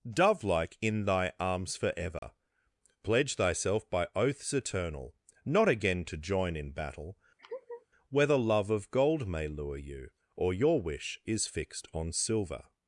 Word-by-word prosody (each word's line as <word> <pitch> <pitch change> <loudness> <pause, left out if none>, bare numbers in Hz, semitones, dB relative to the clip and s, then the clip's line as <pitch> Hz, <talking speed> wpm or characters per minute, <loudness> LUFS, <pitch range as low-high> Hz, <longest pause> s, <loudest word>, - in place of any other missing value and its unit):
Dove 190 - +5
like 85 -5 0
in 110 -2 0
thy 95 -2 +2
arms 90 0 -2
for - - -1
ever, - - -7 0.7
Pledge - - +2
thyself - - +1
by 90 -1 0
oaths 140 +3 0
eternal, 85 - -3 0.3
Not 215 +1 +5
again 95 -6 +2
to 90 - -8
join 90 +1 -1
in 75 -2 -8
battle, 95 +6 -9 0.9
Whether 145 +1 +5
love 110 -4 +2
of 105 -1 -1
gold 135 -3 +3
may 80 -3 -3
lure 75 -1 -7
you, 70 -1 -13 0.3
Or 90 - 0
your 150 - +4
wish - - -6
is 110 -1 0
fixed - - -7
on 80 0 -5
silver." 100 -1 -1
95 Hz, 150 wpm, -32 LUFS, 85-115 Hz, 0.9 s, Dove